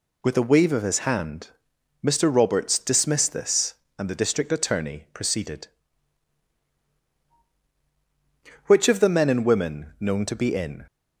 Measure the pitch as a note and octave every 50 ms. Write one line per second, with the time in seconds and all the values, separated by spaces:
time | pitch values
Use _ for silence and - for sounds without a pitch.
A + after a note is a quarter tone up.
0 | _ _ _ _ - B2+ B2+ B2+ A#2+ A#2 C#3+ D#3 E3+ E3 D3+ A#2 G#2 G2 F2+ -
1 | - C3+ B2+ G2+ E2 D#2 D2 E2+ - - _ _ _ _ _ _ _ _ _ _
2 | - D3 C#3+ - - D#3+ C3 B2 A#2 G2+ G2+ F#2 - - - - - - - -
3 | - D3+ D3+ C#3 - - - - - - - - - - - _ _ _ _ -
4 | G2+ F2+ F#2 - A2 - - - C#3+ - D#3+ D#3+ - - - F2 D#2 C#2+ C#2+ D2+
5 | - _ _ - - - - A2+ G2 - D2+ C#2+ - _ _ _ _ _ _ _
6 | _ _ _ _ _ _ _ _ _ _ _ _ _ _ _ _ _ _ _ _
7 | _ _ _ _ _ _ _ A#5+ A#5 _ _ _ _ _ _ _ _ _ _ _
8 | _ _ _ _ _ _ _ _ _ - - - _ - G3+ G3 - - A3+ G3
9 | G#3+ G3 F3+ E3 D#3 C#3 B2+ B2 A2+ A#2 A#2 G2+ F2 D#2+ D2+ D2 D2 - - _
10 | G#2 G2+ G2 G2+ G#2 - A#2+ A2 A#2+ A#2+ - F#2 F2 D2 C#2+ - - - _ _
11 | _ _ _ _